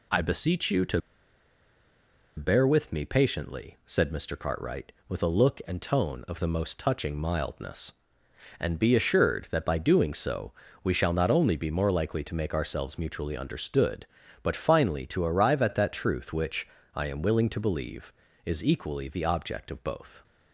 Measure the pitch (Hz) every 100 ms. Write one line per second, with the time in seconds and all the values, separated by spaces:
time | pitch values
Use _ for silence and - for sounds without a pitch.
0 | _ 92 82 80 156 180 - 92 92 90
1 | - _ _ _ _ _ _ _ _ _
2 | _ _ _ - 73 107 135 151 - 78
3 | 76 131 139 - 62 65 65 - - -
4 | 76 78 - - 73 50 60 67 - _
5 | _ 92 85 87 135 - - 90 - 139
6 | 82 64 - 87 85 82 78 - - 131
7 | 73 73 80 85 69 - 50 - - _
8 | _ _ _ _ - - 87 80 110 120
9 | - 185 98 50 - 85 - 82 85 180
10 | 78 71 - 50 50 - - - 92 90
11 | 90 87 90 151 139 80 78 85 101 90
12 | 78 80 73 82 78 80 76 76 69 -
13 | 80 - 73 65 67 60 - 135 85 52
14 | - _ - - 87 - - 160 117 71
15 | 64 92 85 87 113 143 110 - 101 -
16 | 117 - - 80 80 - - - _ -
17 | 73 71 92 113 113 - 110 80 62 60
18 | - _ _ _ - 78 110 165 78 71
19 | 69 90 80 85 - 53 - - - -
20 | - - _ _ _